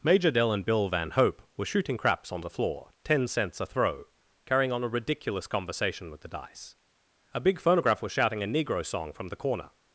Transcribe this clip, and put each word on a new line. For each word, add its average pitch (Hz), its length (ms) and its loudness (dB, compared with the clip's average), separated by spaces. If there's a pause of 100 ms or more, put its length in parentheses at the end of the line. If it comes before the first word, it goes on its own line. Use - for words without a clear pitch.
Major 175 280 4
Dell 117 200 4
and 101 140 0
Bill 107 240 2
Van 85 220 0
Hope 123 320 2 (140)
were 101 80 -2
shooting 139 320 -2
craps - 340 0
on 90 80 -6
the 85 100 -8
floor, 80 420 -4 (120)
ten 135 240 2
cents 104 320 -4
a 101 60 -2
throw, 87 400 -2 (400)
carrying 131 260 2
on 123 100 -2
a 120 60 -2
ridiculous 113 580 -4
conversation 92 640 -4
with 76 120 -16
the - 80 -18
dice. - 480 -14 (560)
A 127 80 -4
big 175 180 2
phonograph 165 440 4
was 101 100 -6
shouting 110 300 0
a 123 220 0
negro 92 200 -2
song 80 300 -6
from 95 140 -10
the 101 80 -8
corner. 95 340 -4 (240)